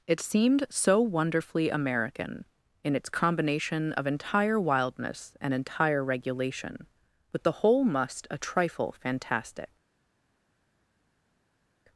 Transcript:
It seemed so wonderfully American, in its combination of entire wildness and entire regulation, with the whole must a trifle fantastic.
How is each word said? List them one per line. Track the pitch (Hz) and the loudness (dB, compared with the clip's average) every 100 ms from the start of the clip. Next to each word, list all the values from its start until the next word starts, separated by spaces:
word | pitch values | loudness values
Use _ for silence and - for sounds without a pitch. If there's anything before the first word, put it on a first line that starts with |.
| - | 0
It | 165 | -2
seemed | - 214 240 277 277 | 2 2 4 4 0
so | - - 202 | 0 4 6
wonderfully | 233 165 160 165 - 165 160 | 4 2 2 0 0 0 0
American, | 151 139 123 113 - 85 - - _ _ _ | 0 0 0 -2 -6 -8 -8 -14 _ _ _
in | 147 | -2
its | 139 - | -2 -4
combination | - 170 170 151 151 - 160 156 | 0 0 2 0 -2 -2 -2 -2
of | 143 139 | -2 -2
entire | 147 - 208 208 220 | -4 0 0 2 0
wildness | 165 131 127 - 120 - - - | 2 2 0 -4 -8 -8 -14 -8
and | 139 | -2
entire | 131 131 - 160 143 | -2 -4 0 2 2
regulation, | 135 127 131 127 131 - - - - _ _ _ _ | 0 -2 -4 -4 -4 -6 -12 -12 -18 _ _ _ _
with | - | -2
the | 170 | -2
whole | - 208 262 | 2 4 4
must | 254 135 127 - - | 4 0 -2 -6 -10
a | 147 | -10
trifle | - - 170 - 113 | -2 0 0 -2 -6
fantastic. | - 127 127 - 117 - - - _ _ _ _ _ _ _ _ _ _ _ _ _ _ _ _ _ _ _ _ _ _ | -4 -4 -4 -2 -4 -4 -14 -16 _ _ _ _ _ _ _ _ _ _ _ _ _ _ _ _ _ _ _ _ _ _